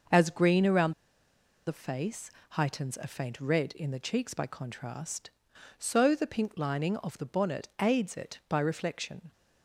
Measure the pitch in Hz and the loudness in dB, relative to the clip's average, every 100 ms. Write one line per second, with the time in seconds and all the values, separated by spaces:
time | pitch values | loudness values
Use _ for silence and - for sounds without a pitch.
0 | _ 175 165 - 175 180 196 185 160 160 | _ 6 6 4 6 6 6 4 2 -2
1 | _ _ _ _ _ _ - - - 131 | _ _ _ _ _ _ -8 -8 -8 -4
2 | 180 - - - _ - 147 - 135 - | -4 -6 -16 -20 _ 0 0 0 -6 -6
3 | - - 127 117 135 160 135 - 147 131 | -10 -6 -8 -6 0 0 0 -4 -6 -6
4 | - 233 247 - 143 - 127 - 120 127 | -4 -4 -4 -6 -6 -6 -10 -8 -10 -8
5 | 160 - - _ _ - - _ - 233 | -8 -10 -12 _ _ -20 -20 _ 0 4
6 | 262 302 311 - 220 - 143 139 160 208 | 4 4 -2 -2 -4 -2 -2 0 -2 -2
7 | 170 - 139 185 196 135 - - 202 262 | -6 -8 -4 0 0 -2 -8 -2 2 2
8 | 185 - - - _ 151 147 160 175 - | 0 -6 -12 -16 _ 0 0 -2 -6 -6
9 | - - 160 _ _ _ | -10 -12 -16 _ _ _